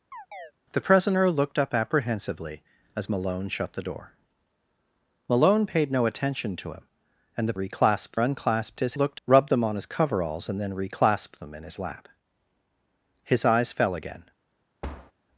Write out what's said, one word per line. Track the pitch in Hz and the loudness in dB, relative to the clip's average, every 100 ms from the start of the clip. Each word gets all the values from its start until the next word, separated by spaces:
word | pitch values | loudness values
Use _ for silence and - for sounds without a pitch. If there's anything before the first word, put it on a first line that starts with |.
| _ 1017 784 807 640 _ _ | _ -18 -16 -16 -16 _ _
The | - | -6
prisoner | - 190 202 190 185 | 2 2 4 0 0
looked | 151 139 - | 0 -2 -2
up | 139 | -2
apprehensively | 120 110 151 117 110 - 80 80 78 _ _ _ - | -2 0 -2 0 -4 -4 -6 -8 -10 _ _ _ -8
as | 101 | -4
Malone | 101 95 92 98 | -2 -2 -4 -6
shut | - 87 | -6 -6
the | - | -6
door. | 90 - - _ _ _ _ _ _ _ _ _ _ _ - | -8 -10 -14 _ _ _ _ _ _ _ _ _ _ _ 0
Malone | 123 160 214 208 | 4 6 4 2
paid | 165 143 | 0 0
no | 135 117 | 2 0
attention | - 139 139 110 87 | 0 -4 -2 -6 -6
to | 82 | -8
him, | 76 _ _ _ _ _ - | -12 _ _ _ _ _ -4
and | 110 | -2
the | |
reclasped | 98 95 - 117 104 - - | -2 -6 4 4 4 -2 0
unclasped | 123 135 - 113 110 - | 0 0 0 0 -2 -4
his | 127 | -4
looked, | 139 139 - | 0 -2 -2
rubbed | - 135 147 | 6 6 8
them | 127 | 0
on | 113 | 0
his | 104 | -2
coveralls | - - 151 107 82 80 - | -6 -2 0 0 -2 -4 -4
and | 101 | -4
then | 101 | -4
reclasped | 95 95 - 110 104 - - | -4 -6 2 4 4 -4 -10
them | 76 | -14
in | 76 | -12
his | 80 - | -10 -8
lap. | 90 80 - _ _ _ _ _ _ _ _ _ _ _ | -8 -10 -18 _ _ _ _ _ _ _ _ _ _ _
His | - 127 | 0 4
eyes | 127 113 120 | 4 4 2
fell | - 113 | 0 0
again. | 87 - - - _ _ _ _ _ 71 69 67 _ _ | 0 -8 -14 -20 _ _ _ _ _ -12 -12 -18 _ _